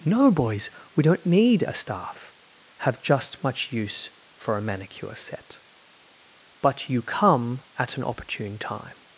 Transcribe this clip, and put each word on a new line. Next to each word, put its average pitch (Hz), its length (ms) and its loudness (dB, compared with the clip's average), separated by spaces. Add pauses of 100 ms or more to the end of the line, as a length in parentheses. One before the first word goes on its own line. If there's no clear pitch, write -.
"No, 233 280 6
boys 113 400 0 (240)
we 151 80 4
don't 165 220 4
need 202 380 6
a - 140 0
staff. - 580 -6 (460)
Have - 240 0
just - 400 0
much - 300 -2
use 107 380 -6 (240)
for 110 220 -4
a 104 40 -4
manicure 98 540 -8
set. - 440 -10 (1000)
But - 280 0
you 123 140 0
come 131 600 2 (140)
at - 200 -4
an 135 80 -6
opportune 107 540 -8
time. - 400 -10 (180)